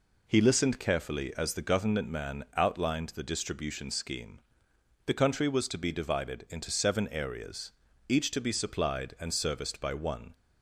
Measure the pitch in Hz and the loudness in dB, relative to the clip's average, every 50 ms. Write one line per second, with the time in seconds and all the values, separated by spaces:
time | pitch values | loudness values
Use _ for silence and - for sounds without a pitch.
0 | _ _ _ _ _ _ - 107 107 123 131 - 147 135 123 - - - 90 80 | _ _ _ _ _ _ 6 8 8 8 6 6 2 2 0 0 2 2 2 2
1 | - - 76 71 69 65 - - 82 78 - 87 76 - 90 95 101 107 107 101 | 2 -2 -4 -2 -2 -4 -2 -2 -2 -2 -2 -6 2 2 2 4 4 2 2 0
2 | - 67 80 76 71 69 69 71 69 _ - - 85 95 - - 87 80 80 80 | 0 -2 -4 -4 -4 -4 -6 -6 -8 _ 2 4 4 4 4 2 0 0 0 -2
3 | 82 76 - 82 73 - - - - - 82 69 76 76 - - 71 67 - - | -4 -6 -8 -10 -4 -4 -4 -4 -2 -6 -6 -4 -4 -6 -6 -6 -8 -6 -6 -6
4 | - - 69 62 57 50 50 - _ _ _ _ _ _ _ _ _ _ _ _ | -4 -6 -8 -8 -8 -12 -18 -20 _ _ _ _ _ _ _ _ _ _ _ _
5 | _ - - - 135 139 135 - 151 147 135 127 120 - - 85 87 87 78 85 | _ -2 2 4 4 4 4 2 0 2 2 2 0 0 -4 -2 -2 -2 -2 -2
6 | 80 73 73 69 67 64 65 - - _ - 82 - - - - - 101 98 107 | 0 0 0 0 0 -4 -8 -10 -10 _ -10 -8 -6 -4 -2 2 2 4 4 2
7 | 104 - - 78 71 65 60 58 55 50 - - - - _ _ _ _ _ _ | -2 -2 -2 -4 -4 -4 -4 -8 -10 -10 -10 -12 -12 -14 _ _ _ _ _ _
8 | _ - 123 151 175 - - 135 120 120 107 - - - - - 82 73 67 65 | _ 2 2 2 2 2 -2 -2 -2 -2 -2 -2 -4 -2 0 0 0 0 0 -2
9 | 67 65 - - 85 82 - - - 80 73 65 73 - - - - 69 69 73 | -6 -8 -8 -8 -6 -4 -2 0 0 0 -2 -2 -4 -8 -6 -4 -4 -4 -4 -2
10 | 78 80 69 58 58 64 - _ _ _ _ _ | -4 -4 -4 -4 -10 -18 -20 _ _ _ _ _